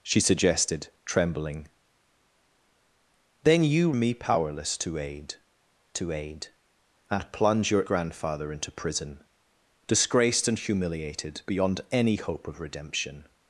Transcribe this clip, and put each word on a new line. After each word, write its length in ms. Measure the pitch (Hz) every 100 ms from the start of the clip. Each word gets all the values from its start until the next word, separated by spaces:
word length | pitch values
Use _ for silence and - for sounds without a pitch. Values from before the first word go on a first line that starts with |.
she 160 | - 110
suggested, 680 | - 90 90 82 - 78 - _
trembling. 600 | - - 85 76 78 76 73 _ _ _ _ _ _ _ _ _ _ _ _ _ _ _ _ _
"Then 200 | 151 165
you 280 | 156 156 170
me 200 | 123 117
powerless 640 | 120 - 113 78 76 82 -
to 200 | 90 78
aid 380 | 71 73 73 - _ _ _ _ _
to 200 | - 87
aid, 360 | 78 76 78 - _ _ _ _ _ _
and 200 | 101 -
plunge 400 | - 104 110 104
your 140 | 101
grandfather 680 | - 95 85 - 82 76 76
into 180 | 73 -
prison, 540 | - 82 76 73 73 _ _ _ _ _ _ -
disgraced 600 | 110 - 127 120 120 -
and 120 | 110
humiliated 840 | - 101 90 82 76 73 78 76 -
beyond 340 | 95 95 92 -
any 260 | 127 117 104
hope 300 | - 82 -
of 140 | 76
redemption." 680 | 78 73 73 - 67 71 76 _